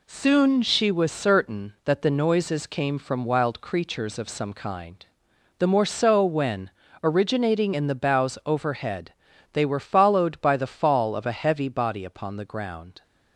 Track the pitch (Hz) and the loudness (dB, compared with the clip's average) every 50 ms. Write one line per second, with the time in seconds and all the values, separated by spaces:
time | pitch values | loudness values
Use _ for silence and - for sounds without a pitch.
0 | _ _ - - - 277 285 285 277 269 269 262 220 - - - 220 208 185 170 | _ _ -18 -2 2 4 4 6 6 4 4 2 2 0 0 2 2 2 2 2
1 | 165 156 - - - 202 196 190 - - 110 101 101 104 - _ _ - 143 - | 0 -2 -2 -2 2 4 4 4 4 0 -8 -10 -10 -12 -16 _ _ -2 -2 2
2 | - 151 143 143 151 165 170 180 170 - 165 151 - - - - 143 139 143 139 | 2 0 2 2 2 2 2 0 0 -2 -4 -6 -6 -8 -6 -4 -4 -4 -4 -6
3 | - - 135 127 123 113 123 127 123 120 117 - - - - 170 170 - - - | -4 -6 -6 -4 -2 0 2 2 2 0 -2 -6 -10 -4 -4 -4 -4 -4 -6 -6
4 | 113 107 - - 107 - - - 110 101 101 - - 107 95 90 85 85 92 _ | -6 -6 -6 -8 -10 -10 -8 -8 -8 -8 -8 -8 -8 -8 -8 -8 -10 -14 -16 _
5 | - _ _ _ _ _ _ _ _ _ _ _ 180 180 190 202 208 190 - - | -20 _ _ _ _ _ _ _ _ _ _ _ 0 2 4 2 2 0 -2 2
6 | 240 226 220 202 196 185 156 156 143 123 104 95 95 95 _ _ _ _ - - | 2 4 4 4 2 2 0 0 0 0 -2 -4 -8 -14 _ _ _ _ -16 -2
7 | - 160 156 180 202 190 254 254 240 226 220 208 214 196 185 147 147 143 139 123 | -2 2 2 2 2 2 0 0 2 2 2 2 0 0 0 -2 -2 -2 -2 0
8 | - 139 139 131 131 131 - - _ 147 156 143 - 156 135 - - 117 98 90 | 0 2 2 2 2 0 -2 -8 _ -2 -2 -2 -2 -6 -6 -4 -6 -6 -6 -8
9 | 82 - _ _ _ _ _ _ _ _ - 151 151 139 143 139 - - - 190 | -10 -16 _ _ _ _ _ _ _ _ -2 -2 0 0 -2 -6 -6 2 4 6
10 | 196 208 208 190 175 165 156 - - 147 143 127 131 127 - - - 151 143 127 | 6 6 6 4 2 0 -2 0 0 0 2 2 -2 -6 -4 0 2 2 4 2
11 | 113 110 104 104 110 123 113 - - 156 160 143 139 131 123 131 120 113 104 101 | 2 0 -2 -4 -4 -4 -6 -2 0 -2 0 0 -4 -4 -2 -2 -2 -2 -4 -6
12 | 92 90 _ - 107 98 101 104 104 - - 110 104 95 87 82 82 92 92 - | -10 -10 _ -10 -10 -10 -8 -10 -10 -8 -8 -8 -8 -8 -10 -12 -16 -18 -20 -20
13 | _ _ _ _ _ _ _ | _ _ _ _ _ _ _